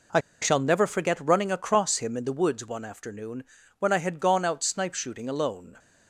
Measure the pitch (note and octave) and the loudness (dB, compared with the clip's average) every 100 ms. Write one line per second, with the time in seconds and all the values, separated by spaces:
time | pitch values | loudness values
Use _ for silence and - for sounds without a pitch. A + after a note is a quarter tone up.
0 | _ E3 - _ - D3 C3+ F3 G3+ - | _ 0 0 _ 2 2 4 4 4 2
1 | E3+ E3+ C#3+ F3+ G3 F#3 - G#3+ F#3+ - | 0 0 4 4 4 -4 2 2 2 -2
2 | A#2 A#2+ B2 C3+ F3 A2+ A2+ A2+ A2 G2+ | -2 -4 -4 0 0 0 -8 -8 -10 -12
3 | A#2 G#2 A2 B2 - - _ _ G3 F#3+ | -12 -10 -10 -10 -14 -20 _ _ 0 2
4 | F3 D#3+ F#3 F#3 F3 D3 - - F#3 - | 0 0 2 4 2 -2 -4 -2 -4 -4
5 | B2+ A2 A#2+ C#3+ D3 F#2 F#2 - _ _ | -8 -8 -6 -2 -2 -2 -16 -20 _ _